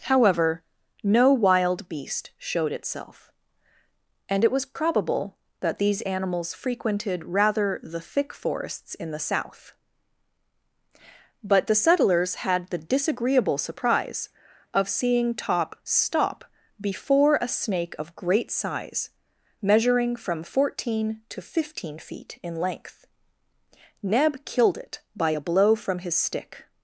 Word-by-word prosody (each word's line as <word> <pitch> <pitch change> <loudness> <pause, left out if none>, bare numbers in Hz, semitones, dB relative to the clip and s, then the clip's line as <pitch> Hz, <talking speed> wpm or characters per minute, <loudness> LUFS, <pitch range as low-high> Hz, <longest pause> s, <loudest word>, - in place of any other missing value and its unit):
However, 170 -11 +4 0.4
no 235 +6 +6
wild 185 -6 +3
beast 150 -6 -6
showed - - -2
itself, - - -8 1.0
and 195 +1 0
it 230 - +6
was 270 0 0
probable 320 +4 -1 0.2
that - - -1
these 205 0 +1
animals 185 -2 -3
frequented 210 -8 -3
rather 205 +1 +2
the 165 +1 -7
thick 280 +12 -3
forests - - -5
in 165 - -8
the 150 0 -6
south; - - -4 1.7
but 200 -2 +3
the 215 - +3
settlers 190 - +4
had 180 -1 0
the 175 - -2
disagreeable 255 - +1
surprise 180 - -1 0.4
of 195 0 +2
seeing 240 +2 +1
Top - - -2
stop - - +2 0.4
before 275 +9 +3
a 240 - -1
snake 175 -8 -2
of 155 +3 -8
great 185 +7 0
size, - - -2 0.5
measuring 240 +4 +3
from 170 -8 -4
fourteen 220 -3 -1
to 185 - -9
fifteen 295 - -5
feet - - -12
in 165 -1 -6
length. 185 +1 -6 1.0
Neb 265 +7 +2
killed 245 - +3
it - - -11 0.2
by 160 -4 +1
a 155 -1 0
blow 190 +8 +4
from 190 -4 -2
his 175 -2 -1
stick. - - -2
205 Hz, 125 wpm, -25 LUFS, 180-245 Hz, 1.7 s, no